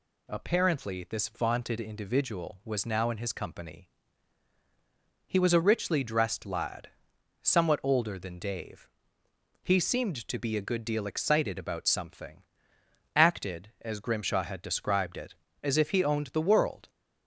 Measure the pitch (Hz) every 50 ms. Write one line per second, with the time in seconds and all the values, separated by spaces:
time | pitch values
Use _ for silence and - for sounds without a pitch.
0 | _ _ _ _ _ - 107 104 - - 175 180 185 185 165 135 - 101 92 92
1 | 87 _ - 107 - - _ - 120 113 117 120 120 - 117 110 107 110 107 104
2 | 104 95 117 139 135 - 110 92 85 80 - - _ 110 107 104 - 117 110 107
3 | 113 120 117 104 117 117 - - 110 87 - - 85 80 85 85 90 _ _ _
4 | _ _ _ _ _ _ _ _ _ _ _ _ _ _ _ _ _ _ _ _
5 | _ _ _ _ _ _ - 185 180 180 170 170 165 196 220 - - - 165 143
6 | 131 110 113 113 113 113 - - - 98 92 87 80 - - - - - _ _
7 | _ _ _ _ _ _ _ _ _ - - 170 165 165 151 - - 139 135 127
8 | 113 110 98 90 90 92 87 90 104 101 98 87 82 80 - - - _ _ _
9 | _ _ _ _ _ _ _ _ _ _ _ _ _ - 185 185 - - - 247
10 | 254 214 147 120 - - - 110 - 113 107 104 98 - 120 113 110 120 110 110
11 | 101 101 - - - - 147 160 143 107 90 90 85 95 85 82 - - - 101
12 | 87 82 - - 78 71 80 82 _ _ _ _ _ _ _ _ _ _ _ _
13 | _ _ _ 147 160 170 - - - 101 87 85 95 107 _ _ - 113 107 104
14 | - 123 113 107 101 - 110 95 87 90 98 87 - 90 - - - 104 101 98
15 | 95 90 82 80 76 - - _ _ _ _ _ - 143 131 151 151 - - 190
16 | 170 147 147 147 147 - - 160 160 180 214 202 123 - - - - _ _ _
17 | _ _ _ _ _